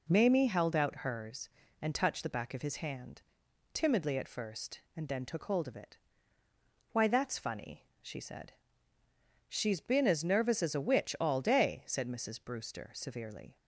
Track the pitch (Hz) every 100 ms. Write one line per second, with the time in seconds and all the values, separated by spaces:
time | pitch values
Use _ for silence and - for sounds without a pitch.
0 | - 190 240 262 269 180 170 160 147 -
1 | 135 117 110 - - _ _ _ 156 147
2 | 175 - - 123 117 127 147 - 156 131
3 | 127 139 _ _ _ _ _ - 311 226
4 | 147 135 - - 110 107 - - _ -
5 | 147 131 127 160 - 190 151 107 - -
6 | _ _ _ _ _ _ _ _ _ 226
7 | 220 247 277 - 123 107 - - _ _
8 | - - - - - _ _ _ _ _
9 | _ _ _ _ _ - 208 180 - 269
10 | 262 156 170 202 233 226 160 147 160 262
11 | - - 165 135 139 269 143 73 - -
12 | 123 120 - 113 - 120 - - - -
13 | - 120 110 104 - _